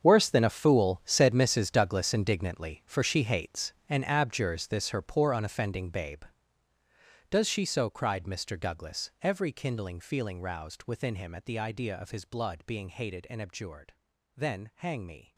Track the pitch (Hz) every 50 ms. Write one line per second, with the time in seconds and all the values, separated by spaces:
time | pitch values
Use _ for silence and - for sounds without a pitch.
0 | - 160 208 220 - - - 123 113 110 - - - 151 139 120 101 92 92 -
1 | - - - - 139 127 113 127 131 117 - 120 101 - - 120 104 90 104 95
2 | 87 - - 110 98 104 104 85 98 90 82 - 85 80 78 - _ - - 143
3 | 127 - - 160 123 107 120 87 - - - - - - _ _ _ - 151 139
4 | 131 - 147 147 147 120 - - 110 87 82 80 - - 110 104 - - - 101
5 | - - - 156 147 147 127 113 104 101 - - 110 101 90 92 92 87 82 98
6 | 80 71 73 - - - _ _ _ _ _ _ _ _ _ _ _ _ _ _
7 | _ - - _ _ _ - 208 220 - - 214 196 - - 147 123 104 _ -
8 | 135 110 98 95 82 98 95 90 - - 104 82 - 92 82 82 85 78 - -
9 | - - _ _ - 185 196 185 196 156 - - - 135 120 110 101 92 87 87
10 | - - 147 135 117 104 90 87 90 92 87 82 78 78 - - - - 117 -
11 | - 127 110 92 101 85 85 87 _ - 113 110 107 110 107 127 123 110 95 90
12 | 95 - - 104 - _ - 117 117 101 85 80 - - 117 107 98 90 - -
13 | 120 104 92 90 - - 123 110 104 95 - - 110 90 76 73 73 - _ _
14 | _ _ _ _ _ _ _ 127 139 147 110 95 104 110 _ _ - 175 156 120
15 | 95 85 80 64 - _ _